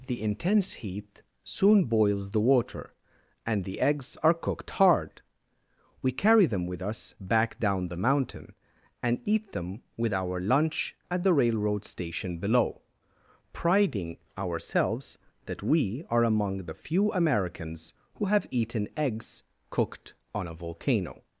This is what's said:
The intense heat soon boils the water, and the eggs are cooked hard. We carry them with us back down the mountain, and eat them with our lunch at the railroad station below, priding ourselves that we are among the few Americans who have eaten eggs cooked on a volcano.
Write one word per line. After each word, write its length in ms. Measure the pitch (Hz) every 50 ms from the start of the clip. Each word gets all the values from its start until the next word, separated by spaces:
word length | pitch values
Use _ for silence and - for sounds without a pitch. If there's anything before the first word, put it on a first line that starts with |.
| -
The 140 | - 123 -
intense 520 | 107 107 104 - - 180 214 214 180 - -
heat 480 | - - 95 90 104 - _ _ - _ _ _ _ _
soon 400 | - - - 190 202 220 202 165
boils 480 | 113 113 110 107 101 101 101 98 98
the 80 | 104 110
water, 540 | 107 123 135 123 117 - - 80 - - _ _ _ _ _ _ _ _ _ _ _
and 200 | 113 113 101 90
the 140 | 101 95 -
eggs 380 | 123 143 151 147 127 - - - -
are 100 | 156 165
cooked 380 | - - - 82 - - -
hard. 500 | - - 196 190 151 90 80 80 _ - _ _ _ _ _ _ _ _ _ _ _ _ _ _ _ _
We 100 | - 131
carry 360 | 127 - - 208 226 226 185
them 180 | 123 107 92 90
with 160 | 87 90 85
us 320 | 90 101 113 - - - - _
back 400 | 95 92 113 110 113 110 - -
down 300 | - 101 98 95 92 85
the 80 | 85
mountain, 580 | 87 101 123 139 147 131 - - 80 - - - _ _ _ _ _ _ _ _ _ -
and 160 | 120 120 120 -
eat 260 | 202 214 214 - -
them 320 | - 98 87 90 98 117 _ _ _
with 160 | - 117 113 101
our 260 | 95 95 90 90 90
lunch 560 | 90 101 127 147 156 156 - - - - - _ _ _
at 120 | 180 180 175
the 100 | 190 175
railroad 520 | 143 123 117 113 107 104 104 104 104 -
station 540 | - - - 90 85 82 - - 92 87 82
below, 420 | 90 98 117 123 101 73 - - _ _ _ _ _ _ _ _ _ _ _ _ _ _ -
priding 640 | - - 170 185 202 208 165 - 104 85 82 82 _ _ _ _
ourselves 840 | - 95 90 85 82 - - - 180 143 92 107 131 - - - - _ - _ _ _
that 160 | - 90 -
we 420 | 101 110 151 170 123 95 101 139 - -
are 140 | 120 120 117
among 420 | 113 110 107 104 98 98 95 90
the 100 | 85 -
few 380 | - - - 156 190 208 208 -
Americans 800 | 185 170 160 127 107 95 90 - - 85 80 82 82 - - - _ _ _ _
who 100 | - 208
have 220 | 185 208 208 185 -
eaten 380 | 131 123 113 - - 113 104 - -
eggs 460 | 151 151 135 107 113 - - - - _ _ _ _ _ _
cooked 460 | - - 110 - - - _ - - _ _ _ -
on 140 | 104 90
a 80 | 85 82
volcano. 680 | 82 87 85 82 - - 143 127 104 90 69 62 - _ _ _ _